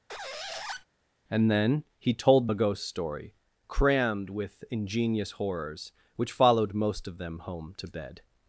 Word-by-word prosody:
And 110 0 +4
then 115 +9 +3
he 125 - +1
told 130 0 +6
a 110 - +1
ghost 100 0 0
story, - - -6 0.3
crammed 120 -9 +2
with 100 0 -7
ingenious 110 -1 -1
horrors, 85 -6 -6 0.2
which 120 0 -3
followed 115 -5 +6
most 105 -1 -2
of 90 -3 -11
them 85 -1 -8
home 85 0 -10
to - - -9
bed. - - -12
105 Hz, 135 wpm, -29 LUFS, 95-115 Hz, 0.3 s, told